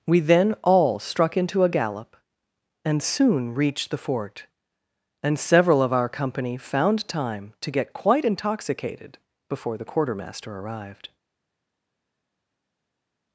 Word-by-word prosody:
We 170 +2 +5
then 175 +6 +4
all 175 - +5
struck 165 - -1
into 185 +1 +1
a 180 - +5
gallop, 110 -7 -4 0.7
and 150 -2 -1
soon 170 - +2
reached 145 +2 -1
the 150 - -4
fort, 115 -8 -6 0.7
and 150 +1 0
several 170 -2 +5
of 130 0 0
our 125 -1 +1
company 130 -2 -5
found 200 +12 0
time 110 - -6
to - - -5
get 135 -4 -3
quite 245 +8 +2
intoxicated 210 - -4 0.3
before 115 -2 -6
the 115 - -11
quartermaster 110 -7 -5
arrived. 100 0 -12
145 Hz, 120 wpm, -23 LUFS, 120-175 Hz, 0.7 s, We